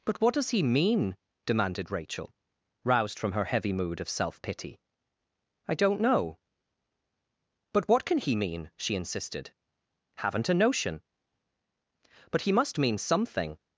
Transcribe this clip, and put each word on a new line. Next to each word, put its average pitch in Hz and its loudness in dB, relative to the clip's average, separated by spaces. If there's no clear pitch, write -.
"But - -2
what 233 4
does 277 0
he 208 2
mean?" 139 2
demanded 98 0
Rachel, 85 -6
roused 120 0
from 104 0
her 101 0
heavy 104 0
mood 90 -2
of 87 -6
self - -4
pity. - -10
"I 170 -2
don't 196 2
know." 196 0
"But - 2
what 240 4
can 349 2
he 147 0
mean?" 82 -4
she - -2
insisted. 87 -6
"Haven't 107 -2
a 180 2
notion." 180 0
"But 160 0
he 196 2
must 233 0
mean 120 2
something!" 98 -2